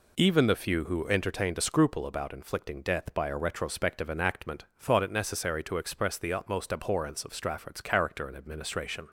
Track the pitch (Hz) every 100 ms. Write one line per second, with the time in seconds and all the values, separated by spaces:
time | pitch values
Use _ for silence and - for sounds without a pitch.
0 | _ - 180 160 123 95 - 85 76 87
1 | - 101 92 - 95 85 - - 156 -
2 | 69 73 69 67 - - - 69 69 87
3 | - - 73 71 85 - 78 - 90 -
4 | 78 80 90 - - 73 - _ - 113
5 | 95 107 101 - 90 80 - 87 - -
6 | 101 - 87 92 - 95 - 82 - 92
7 | 76 76 - - 85 76 - - - 101
8 | 80 - 69 67 71 78 76 - 71 -
9 | 78